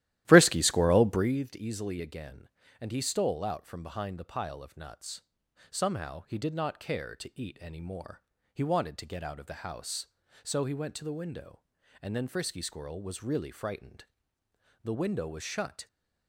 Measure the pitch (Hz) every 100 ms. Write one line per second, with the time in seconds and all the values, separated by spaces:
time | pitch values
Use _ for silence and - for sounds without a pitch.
0 | _ _ - 170 - 82 - 90 85 95
1 | 113 95 107 139 139 - 110 104 101 90
2 | 80 80 73 67 - _ - - 113 123
3 | 131 - 180 80 104 78 - 87 80 110
4 | 101 87 85 127 87 69 69 - 73 53
5 | - - _ _ _ _ - - 190 139
6 | 73 73 - 110 151 160 151 - - 117
7 | 64 - - - 127 - 85 80 85 92
8 | 87 - _ _ _ - 143 175 85 73
9 | - 90 78 73 78 78 92 65 - -
10 | - _ _ - - 143 139 143 151 -
11 | 151 151 175 92 - - _ _ _ -
12 | 98 113 127 180 - 92 - 87 71 82
13 | 95 90 110 147 76 - 107 101 - -
14 | - _ _ _ _ _ _ _ 113 113
15 | 190 160 80 78 - - 196 - - _
16 | _ _